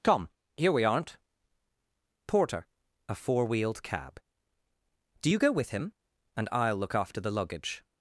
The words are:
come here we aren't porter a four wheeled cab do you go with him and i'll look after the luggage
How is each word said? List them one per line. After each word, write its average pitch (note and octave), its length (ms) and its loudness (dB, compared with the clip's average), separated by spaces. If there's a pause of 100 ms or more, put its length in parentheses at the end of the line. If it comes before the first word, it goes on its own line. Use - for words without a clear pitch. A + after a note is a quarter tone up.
come A#2 260 4 (280)
here F3 140 4
we B2+ 120 4
aren't A#2 340 2 (1080)
porter F3+ 380 2 (420)
a G#2 80 -4
four B2 300 0
wheeled A2 380 -2
cab - 360 -8 (1000)
do D3+ 100 0
you G#3 100 2
go C#4+ 120 4
with D3+ 200 -2
him C#3+ 220 -6 (420)
and A2 160 -2
i'll A#2 260 0
look G2 160 -4
after G#2 280 -2
the G#2 100 -4
luggage F#2 520 -6 (180)